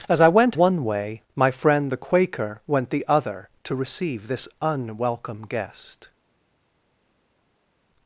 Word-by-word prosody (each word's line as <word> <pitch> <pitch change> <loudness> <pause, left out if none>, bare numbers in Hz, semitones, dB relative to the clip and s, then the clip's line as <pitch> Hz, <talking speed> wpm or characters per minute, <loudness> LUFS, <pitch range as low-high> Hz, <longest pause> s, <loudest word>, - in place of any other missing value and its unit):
As 170 -2 +3
I 165 - +10
went 230 +8 +5
one 180 -5 +3
way, 105 0 -4
my 130 0 +4
friend 145 +1 +2
the 130 - -2
Quaker 110 -13 0
went 135 -4 0
the 145 - -2
other 105 -10 0
to 135 - -4
receive 130 - -4
this 130 -2 -4
unwelcome 120 -6 -4
guest. - - -8
130 Hz, 125 wpm, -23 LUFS, 110-155 Hz, -, I